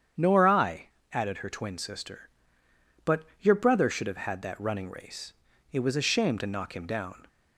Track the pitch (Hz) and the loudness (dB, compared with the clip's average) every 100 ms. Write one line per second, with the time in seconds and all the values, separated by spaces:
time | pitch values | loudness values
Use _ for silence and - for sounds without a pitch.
0 | _ - 175 196 185 202 101 80 - _ | _ 0 4 6 6 6 2 -4 -16 _
1 | _ 127 104 95 123 - 107 90 - 98 | _ -2 -2 -4 -10 -6 -8 -6 -10 -10
2 | - 98 - _ _ _ _ _ _ _ | -12 -16 -20 _ _ _ _ _ _ _
3 | - 156 - _ 196 202 240 233 127 - | -2 -2 -4 _ 4 6 4 4 2 0
4 | 104 95 - 95 98 92 104 101 92 - | -6 -6 -6 -6 -8 -6 -4 -4 -6 -12
5 | - - - _ _ _ _ 139 127 139 | -14 -14 -16 _ _ _ _ -2 0 0
6 | - - 214 107 104 101 92 92 87 110 | 0 2 2 0 -4 -6 -8 -10 -6 -6
7 | 92 - - _ _ | -8 -14 -20 _ _